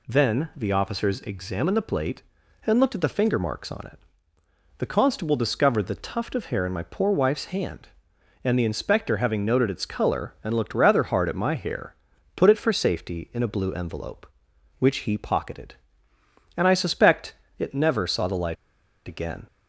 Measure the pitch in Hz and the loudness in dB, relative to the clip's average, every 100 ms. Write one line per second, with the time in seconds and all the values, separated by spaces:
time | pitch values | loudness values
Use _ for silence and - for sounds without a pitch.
0 | - 127 131 110 160 151 104 98 98 101 | 2 2 4 2 -2 -4 0 2 0 0
1 | 101 95 - 95 92 98 156 214 - 87 | 0 0 -6 -10 -6 -2 0 0 -2 -2
2 | 82 - _ _ _ _ - 233 262 180 | -2 -6 _ _ _ _ 0 2 2 2
3 | 151 - 220 123 82 55 - - - - | -2 0 0 2 -2 -4 -8 -10 -12 -16
4 | _ _ _ _ _ _ _ _ 123 - | _ _ _ _ _ _ _ _ -2 2
5 | 269 - 156 135 113 - 143 113 98 104 | 2 0 -2 0 0 2 2 2 -2 -6
6 | - - 233 247 - 110 90 92 - - | -6 -8 -4 -6 -2 -2 -2 -4 -6 -2
7 | 196 180 131 151 - 190 117 76 - _ | 0 2 0 -2 -6 -6 -6 -8 -18 _
8 | _ _ _ _ 131 123 113 107 - 214 | _ _ _ _ 0 2 2 0 0 0
9 | - 104 117 107 104 127 110 92 - - | 2 0 0 0 2 2 2 -2 -8 -2
10 | 180 69 73 _ 107 113 107 113 160 214 | 0 0 -6 _ -4 -2 -2 4 4 4
11 | 113 101 87 85 113 147 - - - _ | 2 0 0 -2 -2 -2 -6 -8 -10 _
12 | _ _ _ - 190 214 233 - 113 87 | _ _ _ 4 6 6 0 0 0 0
13 | - 85 - 120 117 107 95 85 87 76 | -4 -8 -6 -4 -2 0 -2 -2 -6 -6
14 | - - - _ _ _ _ _ 131 - | -10 -12 -20 _ _ _ _ _ 0 2
15 | - 104 - 82 - - - - _ _ | -4 -4 -2 -2 -2 -14 -16 -20 _ _
16 | _ _ _ _ _ - 180 185 175 - | _ _ _ _ _ 0 2 2 0 4
17 | 202 160 - _ _ _ 147 139 156 120 | 4 4 -6 _ _ _ -6 0 0 0
18 | 87 - 92 92 85 82 _ _ _ _ | -2 -2 -2 -2 -4 -6 _ _ _ _
19 | - 82 82 50 98 _ | -16 -8 -8 -8 -12 _